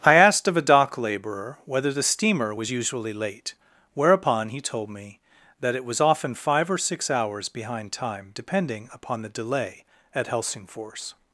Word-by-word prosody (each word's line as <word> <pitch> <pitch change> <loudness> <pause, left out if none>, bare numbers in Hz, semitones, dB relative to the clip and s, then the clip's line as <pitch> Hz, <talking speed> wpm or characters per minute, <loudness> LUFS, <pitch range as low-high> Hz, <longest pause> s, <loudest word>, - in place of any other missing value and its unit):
I 150 0 +10
asked 200 +4 +9
of 185 -3 +2
a 165 - +3
dock 140 -2 +6
laborer 105 +2 -6
whether 135 +1 -1
the 140 - -2
steamer 155 - +2
was 110 +3 -5
usually 120 -3 -3
late, 105 -2 -7 0.4
whereupon 145 - +3
he 135 +2 -8
told 110 -5 -5
me 100 0 -16 0.4
that 125 -1 0
it 130 -1 -6
was 120 +5 0
often 155 -5 +3
five 150 - +1
or 190 - +1
six 175 0 -1
hours 105 -5 -2
behind 110 -3 -9
time, 100 -2 -7
depending 125 - -4
upon 125 -3 -7
the 110 - -10
delay 115 +6 -5 0.3
at - - -2
Helsingfors. 110 -2 -6
120 Hz, 170 wpm, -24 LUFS, 110-145 Hz, 0.4 s, I